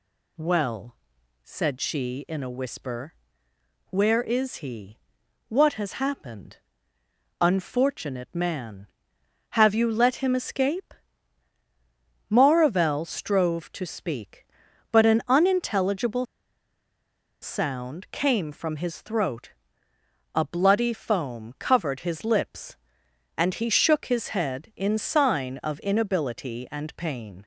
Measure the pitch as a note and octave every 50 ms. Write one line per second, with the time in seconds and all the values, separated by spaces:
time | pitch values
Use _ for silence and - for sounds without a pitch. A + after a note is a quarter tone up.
0 | _ _ _ _ _ _ _ - D#3 E3 F3+ E3+ C#3+ B2 A2+ G2 G#2 A#2 - _
1 | _ _ _ _ _ _ _ _ _ - - - F#3 D3+ C3 C3 - - - D3
2 | B2+ B2 B2+ C#3 - - D#3+ D3 C3+ B2+ B2 B2+ C3 B2 - - _ C3 A#2+ A#2
3 | C3 D#3+ _ _ _ _ _ _ _ _ _ _ _ _ _ _ _ _ - F#3+
4 | G3+ G#3+ A3+ A#3 B3 - A#3+ B3+ C4+ B3+ - - - C3 A#2+ A2 G2 G2+ G#2 _
5 | _ _ _ _ _ _ _ _ _ _ A3 B3 D4+ D4 - - G#3 F#3+ - -
6 | C4+ C#4 F3+ - - B2+ A2+ G#2 F#2+ G2+ - _ _ _ _ _ _ _ _ _
7 | _ _ _ _ _ _ _ _ F3 F3 F#3+ F#3+ - - - B3 C4 C#4 - -
8 | - D3+ C3 B2+ B2 _ - E3+ F3+ F3 E3 C#3+ A#2+ A2+ G#2 F#2+ G2+ _ _ _
9 | _ _ _ _ _ _ _ _ _ _ - A3+ G#3+ G#3+ F#3+ A3 A#3 A#3 A3 G#3+
10 | A#3+ B3+ - - C4+ C4 B3+ B3+ - - - - C4 C4+ D#4+ F#4 _ _ - _
11 | _ _ _ _ _ _ _ _ _ _ _ _ _ _ _ _ _ _ _ _
12 | _ _ _ _ _ _ G#3 A#3+ C4+ C#4+ D#4+ E4+ D#4+ C#4 F3+ F#3 E3 D#3 D3 D3
13 | E3 - - - - - G3+ G3 F3+ F3 E3+ E3+ - - - - F#3 - - -
14 | _ F3 D3+ A#2+ G#2 _ - - _ _ _ _ _ _ _ _ _ _ - A3+
15 | G#3+ A3 A3 A3+ - - B3+ D4 E4+ F#4+ F#4 F#4 - - - G3 F#3 F#3+ G3+ F#3+
16 | - A3+ G#3 B3 B3+ _ _ _ _ _ _ _ _ _ _ _ _ _ _ _
17 | _ _ _ _ _ _ _ _ - - - - E3+ C#3+ C3 B2+ B2 B2+ C#3 F3
18 | - _ - - - C#4+ B3+ G#3+ E3 D3+ C#3+ - - E3 D#3 C#3+ E3+ F3 - -
19 | _ - A3 A3+ G3 D3+ A#2+ A#2 - - _ _ _ _ _ _ _ _ _ _
20 | _ _ _ _ _ _ _ D#3+ D#3 - - F3 F#3 G3 G3+ G3+ A#3+ A#3+ A#3 -
21 | - - G#3+ F3+ D3+ C3 A#2+ A#2 A2 A2+ - _ - - B3+ A#3 F3 D3 C3+ -
22 | - F3 E3 - - A3+ A3+ F#3 A2+ _ - - - - - _ _ _ _ _
23 | _ _ _ _ _ _ _ - E3+ F#3 F3+ - A3+ A#3 - - - - D4+ -
24 | - - B3 A#3 - - - G#3 D#3+ C#3 B2+ C3+ - - _ - F#3+ G3+ G#3+ G#3+
25 | - - - D4+ C#4+ B3+ F3+ C#3+ C3 B2+ B2+ C3+ - D3+ D3 - - G3 G3 A3
26 | A3+ F#3+ G3 E3+ D3 B2+ A#2 - - B2+ A2+ A#2+ B2 - C#3 D3 D3 D#3 - -
27 | F3 E3 C#3 B2 A2+ G#2+ F#2 F2+ G2